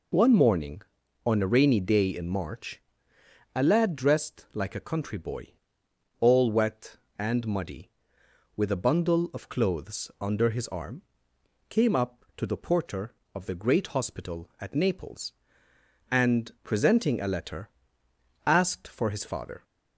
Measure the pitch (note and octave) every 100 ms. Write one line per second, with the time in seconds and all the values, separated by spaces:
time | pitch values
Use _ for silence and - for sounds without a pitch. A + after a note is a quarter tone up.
0 | _ E3 B3 G#3+ B2 F#2 D2 D2 - _
1 | _ _ A#2+ G#2+ F#2+ A#2+ C#3+ A2+ F#2 G#2+
2 | F#2+ F2 E2+ F#2+ D#2+ A2+ - - _ _
3 | _ _ _ _ _ C3 C#3+ A3+ A3+ C#3
4 | C3 D#3 - - _ A2 F#2+ G2 - D#3+
5 | - E2 D#2 C2+ - _ _ _ _ _
6 | _ _ A#2+ B2+ B2 G#2+ A2 _ - -
7 | _ - G#2+ A#2+ A2+ G2+ F2+ C#2 - _
8 | _ _ _ _ _ - G2+ F#2+ A#2 E3+
9 | E3+ E3+ E3+ - - - G#2 E2 F2 -
10 | - _ G2+ G#2+ A#2 A2+ A2+ F2+ D2+ D3
11 | _ _ _ _ _ _ _ A3 A#3 D3
12 | B2 _ _ - G2+ G2+ - F3 - F#2+
13 | G#2+ _ _ F#2+ F#2+ F2+ G#2+ E3 F#3 C3+
14 | A#2+ - - E2+ E2 _ G2+ D3 F#3+ F#3
15 | - - - _ _ _ _ _ _ _
16 | _ B2+ B2 A#2+ A2+ _ - G#2+ C#3+ A#3
17 | D#3+ A#2 G2+ F2+ - D#2 G#2+ _ _ _
18 | _ _ _ _ C#3 E3+ F#3 - - -
19 | A2 G2+ - D#2 A#1 - _ _ _